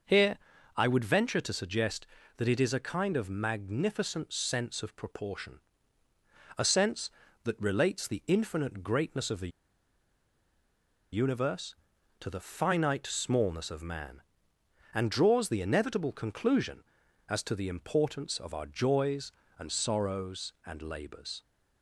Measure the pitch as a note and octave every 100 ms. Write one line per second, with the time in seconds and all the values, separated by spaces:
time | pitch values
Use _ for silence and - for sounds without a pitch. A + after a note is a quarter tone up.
0 | - G3 G3+ - _ - - - B2 B2+
1 | G#2 F#3 A#3 E3+ - G2+ F#2 G#2 A2 -
2 | - - - - A#2 B2 B2+ B2+ - F3
3 | G3 D3+ F#2+ G2 A2 A2 G2 G#2+ G#3 -
4 | G3 D#3+ - - - B2 A#2+ - G#2 -
5 | G#2+ - G2+ F#2+ - C2 _ _ _ _
6 | _ _ _ _ - - A2+ F#3 G#3 -
7 | - _ - _ A#2 - G2+ G2 F3+ -
8 | - G2+ - G3 A3 E3 C3+ G2+ F2+ B2
9 | D#3+ C#3 - G2 F2+ - _ _ _ _
10 | _ _ _ _ _ _ _ _ _ _
11 | _ G2+ C3+ B2 C3+ F#3 - - _ _
12 | _ _ G2 F#2 - - D#3+ F3 D#3 C#3
13 | - - - B2 G2+ E2 - D#2+ E2 E2
14 | C#2+ C2 _ _ _ _ _ _ - A2
15 | A2+ A2+ F#3+ B3 A3 G#2+ F#2 D#3+ A#3+ G#3
16 | D3+ - A2 - A3+ C#4 F#2+ C2 _ _
17 | _ _ - G#2 - G2 F#2+ F2+ - D#3
18 | D3+ - - - E2 D#2+ D2 - B2+ C#3
19 | C#3 C#3 - _ _ - D#2+ - - G#2+
20 | G2+ G2 F#2 F#2 - _ - D#2+ D#2 D#2
21 | D2 - - - _ _ _ _